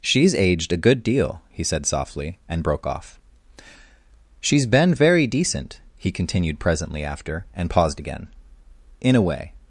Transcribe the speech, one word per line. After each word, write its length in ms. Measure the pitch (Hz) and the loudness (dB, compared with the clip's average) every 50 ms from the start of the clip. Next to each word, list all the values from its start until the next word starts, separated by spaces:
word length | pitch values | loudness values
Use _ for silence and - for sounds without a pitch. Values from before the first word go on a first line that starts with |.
"She's 320 | - - - 131 156 190 139 | -4 0 2 4 4 4 4
aged 400 | 92 98 92 90 82 82 - 87 | 2 2 2 2 0 0 -4 -4
a 40 | |
good 260 | 85 80 113 135 120 - | 2 4 2 2 4 0
deal," 400 | 107 123 139 85 65 - - _ _ | -2 0 0 0 -2 -4 -10 _ _
he 120 | _ - 82 | _ -8 -6
said 220 | - - 76 71 | -4 -4 -4 -4
softly, 540 | - - 69 69 - - 76 71 78 90 _ _ - | -4 -4 -4 -6 -6 -8 -8 -8 -8 -10 _ _ -6
and 140 | 82 82 76 | -6 -4 -2
broke 240 | 80 73 73 - | -2 -4 -2 -4
off. 320 | 71 67 - - - - - _ _ _ _ _ - - - - - - - - _ - _ _ _ - _ _ _ _ - | -8 -8 -8 -12 -16 -20 -20 _ _ _ _ _ -20 -20 -20 -20 -20 -20 -20 -20 _ -20 _ _ _ -20 _ _ _ _ -8
"She's 260 | - - 147 147 135 | -4 0 2 2 2
been 300 | 113 110 135 165 185 160 | 4 4 4 4 4 4
very 320 | 120 147 165 180 170 147 | 4 4 4 4 4 2
decent," 520 | 117 117 139 180 - - 71 65 - - - - - _ | 2 0 -2 -2 -2 -4 -6 -8 -10 -16 -20 -20 -20 _
he 160 | - - 104 | -6 -6 -4
continued 480 | - - 90 - - 95 87 80 76 - | -2 -2 -4 0 0 0 0 0 -4 -2
presently 440 | - 87 82 76 78 - 76 76 73 | 0 0 0 0 -2 -8 -8 -8 -6
after, 420 | 73 73 - - - 78 85 - - - | -8 -8 -10 -8 -8 -8 -8 -10 -12 -8
and 160 | 95 87 80 | -6 -6 0
paused 300 | - 90 85 78 69 - | 2 2 2 2 0 -4
again. 300 | 71 71 67 - - - - - - - - - - - - - _ - - _ | -10 -12 -12 -12 -14 -16 -20 -20 -20 -20 -20 -20 -20 -20 -20 -20 _ -20 -18 _
"In 160 | - 127 131 | 0 2 4
a 60 | 120 | 4
way." 300 | 98 85 71 - - 87 - - - _ | 2 2 -2 -4 -8 -14 -16 -20 -20 _